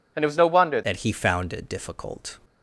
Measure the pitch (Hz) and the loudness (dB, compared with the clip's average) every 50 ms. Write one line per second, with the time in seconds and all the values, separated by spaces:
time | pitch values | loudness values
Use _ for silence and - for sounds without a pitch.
0 | _ _ _ 156 151 147 147 170 170 170 170 180 180 160 139 113 101 107 92 - | _ _ _ -2 -2 -2 4 4 4 6 6 4 4 4 2 -2 -2 -2 -4 0
1 | - 117 95 - - 101 90 90 92 85 - - 85 - - 87 - - - - | -2 -2 -2 0 0 0 0 0 -2 -6 -8 -10 -10 -10 -12 -10 -10 -12 -12 -12
2 | - - - - - - - - _ _ _ _ | -12 -12 -12 -12 -14 -18 -18 -18 _ _ _ _